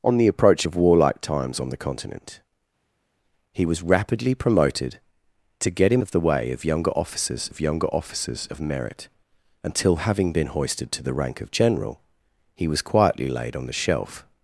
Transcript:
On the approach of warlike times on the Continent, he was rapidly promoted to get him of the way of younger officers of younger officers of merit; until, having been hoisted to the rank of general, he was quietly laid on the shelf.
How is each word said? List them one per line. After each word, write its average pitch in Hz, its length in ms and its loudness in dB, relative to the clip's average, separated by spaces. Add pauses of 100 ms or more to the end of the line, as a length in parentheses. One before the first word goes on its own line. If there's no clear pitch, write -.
On 120 140 4
the 117 100 6
approach 98 380 6
of 85 140 -2
warlike 85 440 6
times 65 380 -4
on 64 120 -6
the 65 60 -8
Continent, - 640 -10 (1120)
he 90 120 0
was 82 180 -2
rapidly 104 520 0
promoted 73 640 0 (640)
to 95 100 -2
get 95 220 2
him 123 100 2
of - 100 -8
the 90 80 2
way 69 320 0
of 64 120 -10
younger 80 280 0
officers - 560 -6
of - 120 -16
younger 78 280 -2
officers - 600 -6
of - 120 -12
merit; 69 480 -6 (520)
until, - 360 2
having 98 340 0
been 78 160 0
hoisted 65 440 -4
to - 100 -8
the 64 100 -4
rank 65 300 -4
of - 100 -12
general, 101 480 0 (560)
he 82 120 -2
was 76 140 -2
quietly 90 460 4
laid 60 280 -4
on 64 100 -6
the 62 80 -8
shelf. - 520 -4 (180)